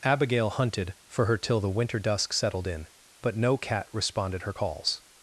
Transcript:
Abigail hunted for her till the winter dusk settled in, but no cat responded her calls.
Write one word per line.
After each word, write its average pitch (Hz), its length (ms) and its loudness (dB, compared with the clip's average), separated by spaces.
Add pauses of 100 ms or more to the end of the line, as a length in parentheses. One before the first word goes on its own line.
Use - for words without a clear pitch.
Abigail 127 460 4
hunted 98 460 0 (120)
for - 180 2
her 110 120 4
till 113 240 2
the 98 80 0
winter 117 300 0
dusk 104 340 -2
settled 95 340 0
in, 80 200 -6 (340)
but 110 160 0
no 123 200 4
cat 104 340 -2
responded 95 520 -2
her 98 100 -4
calls. - 500 -4 (220)